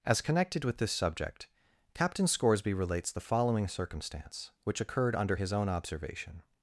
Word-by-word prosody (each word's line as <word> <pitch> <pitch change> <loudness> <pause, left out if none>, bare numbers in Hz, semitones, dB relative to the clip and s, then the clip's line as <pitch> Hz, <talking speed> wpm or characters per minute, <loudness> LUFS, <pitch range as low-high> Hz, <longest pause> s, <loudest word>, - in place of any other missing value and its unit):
As 115 -2 +4
connected 170 -1 +1
with 120 -1 0
this 110 -5 0
subject, - - -2 0.5
Captain 180 +2 +2
Scoresby 110 - +4
relates 90 -2 -1
the - - -6
following 115 -3 +2
circumstance, 90 -4 -7
which - - -2
occurred 125 -2 +1
under 100 -2 +1
his 95 -1 -2
own 105 0 +1
observation. 85 -1 -6
105 Hz, 155 wpm, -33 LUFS, 90-120 Hz, 0.5 s, As